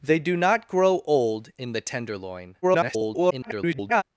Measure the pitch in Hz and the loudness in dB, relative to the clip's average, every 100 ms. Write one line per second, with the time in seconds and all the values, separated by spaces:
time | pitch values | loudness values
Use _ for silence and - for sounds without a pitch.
0 | 139 160 151 175 180 226 - 185 190 185 | 2 2 2 2 2 2 0 2 2 2
1 | - 147 113 110 110 - 127 113 - 131 | 2 2 2 -2 -8 -12 -6 -6 -6 -8
2 | 113 101 92 92 90 92 180 180 147 110 | -8 -8 -10 -12 -14 -4 2 2 2 -2
3 | 110 110 175 131 - - 170 143 196 233 | -4 2 0 0 -8 -4 -2 -4 0 -2
4 | - | 0